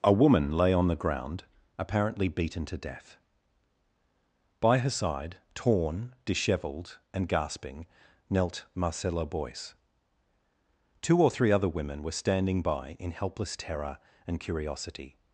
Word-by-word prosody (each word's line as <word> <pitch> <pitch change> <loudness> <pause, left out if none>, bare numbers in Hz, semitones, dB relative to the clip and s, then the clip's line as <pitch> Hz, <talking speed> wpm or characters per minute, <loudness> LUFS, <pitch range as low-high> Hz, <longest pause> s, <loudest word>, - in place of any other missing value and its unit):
A 100 - +8
woman 100 - +7
lay 90 +3 +5
on 90 0 +4
the 85 - +2
ground, 75 +3 -3 0.3
apparently 105 +1 0
beaten 85 -3 -3
to - - -7
death. - - -12 1.4
By 115 +3 +6
her 135 +2 +1
side, 85 - -3 0.2
torn, 110 - 0
dishevelled, 85 -4 -1 0.2
and 95 -2 -2
gasping, 80 -1 -3 0.4
knelt 95 -3 0
Marcella 85 -1 -2
Boyce. - - -7 1.3
Two 170 +1 +6
or - - +8
three 115 -5 +3
other 100 -1 +4
women 75 -4 -5
were 80 +1 -5
standing 95 +1 +1
by 75 -1 -3
in 90 -2 -7
helpless 95 +2 -5
terror 75 -2 -6 0.3
and 85 -1 -4
curiosity. 75 -5 -6
90 Hz, 130 wpm, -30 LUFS, 80-95 Hz, 1.4 s, A